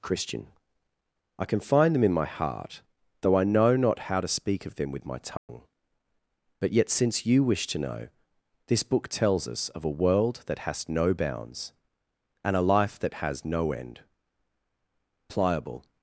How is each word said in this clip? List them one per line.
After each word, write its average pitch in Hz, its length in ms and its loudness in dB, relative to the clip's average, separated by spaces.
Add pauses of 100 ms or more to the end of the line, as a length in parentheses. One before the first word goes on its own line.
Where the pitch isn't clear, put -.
Christian. - 460 -6 (880)
I - 80 -4
can 107 140 0
find 151 360 4
them 123 80 4
in 98 100 6
my 78 120 0
heart, 58 560 -6 (400)
though 95 140 4
I 95 80 4
know 107 320 6
not 127 240 2
how 95 220 -2
to 87 60 -6
speak - 380 -4
of 80 100 -10
them 71 160 -4
with 69 140 -8
my 65 140 -8
tongue; - 440 -12 (960)
but 92 120 -2
yet, 110 180 2
since - 360 -2
you 127 180 4
wish 120 240 0
to - 120 -6
know, 58 300 -6 (580)
this 117 160 0
book - 240 -2
tells 98 400 0
us 58 220 -8
of 76 140 -12
a 80 60 -2
world 92 560 2
that 73 140 -6
has - 280 -8
no 82 260 2
bounds, 62 600 -6 (680)
and 98 120 0
a 92 60 4
life 101 380 4
that - 160 -4
has 73 280 -4
no 80 280 -2
end. 62 300 -10 (1300)
Pliable. 82 580 -2 (180)